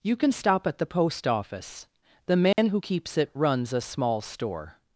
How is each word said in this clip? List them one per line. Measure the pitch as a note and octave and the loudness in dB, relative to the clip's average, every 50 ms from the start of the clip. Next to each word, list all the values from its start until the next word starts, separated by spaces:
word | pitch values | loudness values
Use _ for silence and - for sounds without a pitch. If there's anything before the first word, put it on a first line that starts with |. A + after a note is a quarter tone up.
| - | 0
You | G3+ A#3+ | -2 0
can | - D4+ C#4 | 2 2 2
stop | B3 - - G#3+ F#3+ F#3 - | 2 2 2 2 2 2 0
at | F3 - - | -2 -2 -2
the | E3 | -6
post | - - F3+ E3 E3 - - - | -2 2 2 2 2 0 -2 0
office. | C3+ A#2 G#2+ G2 - G2+ F#2+ - - - - - _ _ _ _ _ _ _ _ | 0 0 0 -2 -6 -12 -12 -12 -14 -18 -18 -20 _ _ _ _ _ _ _ _
The | - F3+ | 2 2
man | F3+ F3+ F#3 G3+ - A3 | 4 4 4 4 4 2
who | A3 G3 | 2 0
keeps | G#3 - - F#3+ E3+ - - - | -2 -2 -2 -4 -4 -4 -2 0
it | D#3+ D3 - _ | 0 -2 0 _
runs | C#3 D#3 D3 C3+ B2+ A#2+ A2+ B2+ | 0 0 2 2 0 -2 -2 -4
a | B2 | -4
small | - - - - B2+ A#2+ A2+ G#2+ | -4 -6 -4 -2 0 0 0 -2
store." | G#2+ - - - B2 G#2+ F2+ D#2+ D#2 D#2+ - _ _ _ _ | -4 -10 -8 -6 -6 -6 -6 -8 -10 -12 -16 _ _ _ _